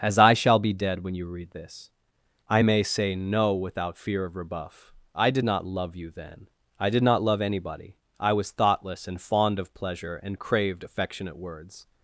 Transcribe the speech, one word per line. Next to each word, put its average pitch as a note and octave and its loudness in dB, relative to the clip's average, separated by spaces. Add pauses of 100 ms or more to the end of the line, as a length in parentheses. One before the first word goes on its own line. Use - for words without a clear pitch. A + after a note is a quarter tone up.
As G2+ 2
I A2 10
shall A2+ 6
be G#2 2
dead F#2 -2
when F#2+ -6
you F2+ -6
read F2 -12
this, - -16 (580)
I A2 4
may A2 4
say G2 -2
no G2+ 0
without F2+ -6
fear G2 -4
of F2 -10
rebuff. E2 -10 (220)
I A2+ 2
did C3 -2
not G2 0
love F2+ -6
you E2+ -12
then; D#2 -16 (300)
I G2 0
did A#2+ 4
not A#2+ 4
love G#2+ 2
anybody; F#2 -6 (240)
I G#2+ 2
was G#2 -2
thoughtless G2 -2
and F#2 -8
fond G#2 2
of F#2 -8
pleasure, F2 -8
and G2 -10
craved G2 -2
affectionate F#2 -8
words. E2+ -14 (160)